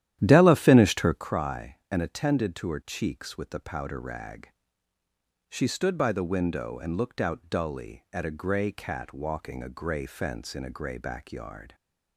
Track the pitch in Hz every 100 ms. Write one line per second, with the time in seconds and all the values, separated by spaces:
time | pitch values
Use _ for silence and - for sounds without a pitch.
0 | _ _ 98 147 180 143 - 127 101 -
1 | 85 - - 92 71 62 60 - _ 92
2 | 82 - 147 143 104 82 92 73 - -
3 | 92 65 - - 76 80 - 76 69 67
4 | 62 58 53 55 - _ _ _ _ _
5 | _ _ _ _ _ - 131 - 185 175
6 | 127 98 87 92 87 76 58 62 82 87
7 | 123 - 95 78 - 92 80 67 55 57
8 | _ 92 80 76 92 101 104 - - 69
9 | 64 67 76 78 - 65 64 65 82 78
10 | 65 - 87 57 - - 65 62 73 62
11 | 64 62 - 62 55 52 58 _ _ _
12 | _